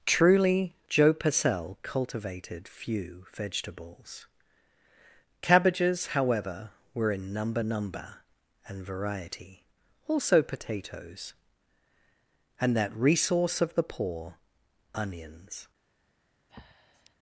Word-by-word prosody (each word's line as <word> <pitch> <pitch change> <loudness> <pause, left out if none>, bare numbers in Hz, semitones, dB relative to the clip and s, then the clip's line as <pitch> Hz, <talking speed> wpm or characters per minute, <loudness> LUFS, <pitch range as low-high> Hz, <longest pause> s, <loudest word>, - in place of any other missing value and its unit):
Truly, 185 +1 +5
Joe 150 +1 +7
Purcell 135 - 0
cultivated 100 -9 -6
few 95 -5 -8
vegetables; 85 -4 -9 1.1
cabbages 180 0 +4
however 110 - -2 0.2
were 110 -3 0
in 95 0 -7
number 115 +2 -2
number 105 -4 -6 0.5
and 95 -1 -10
variety, 95 -1 -8 0.4
also 300 - +4
potatoes, 110 -8 -9 1.3
and 125 -1 +2
that 105 -1 0
resource 170 +7 +3
of 170 0 0
the 170 - +3
poor, 85 - -7 0.6
onions. 85 -3 -9
110 Hz, 80 wpm, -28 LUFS, 95-155 Hz, 1.3 s, Joe